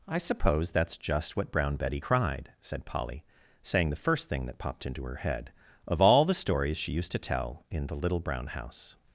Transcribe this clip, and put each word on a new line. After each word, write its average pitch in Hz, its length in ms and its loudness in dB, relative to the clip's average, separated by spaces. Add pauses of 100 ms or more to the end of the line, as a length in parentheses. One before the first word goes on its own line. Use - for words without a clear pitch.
"I 156 100 -4
suppose 85 540 2
that's - 260 0
just - 380 -2
what - 160 -2
Brown 71 240 0
Betty 69 260 -2
cried," 87 600 0
said - 260 -8
Polly, 62 380 -6 (380)
saying 85 280 2
the 73 60 0
first - 340 -2
thing 65 160 -2
that 60 120 -8
popped - 280 -8
into 65 180 -6
her 64 120 -8
head 62 360 -4 (360)
of 82 120 0
all 113 240 10
the 175 100 2
stories 76 440 0
she - 160 -4
used 82 220 -2
to - 60 -2
tell 62 520 -4
in 73 160 -2
The 69 80 -6
Little 87 260 0
Brown 67 280 -4
House. - 480 -10 (180)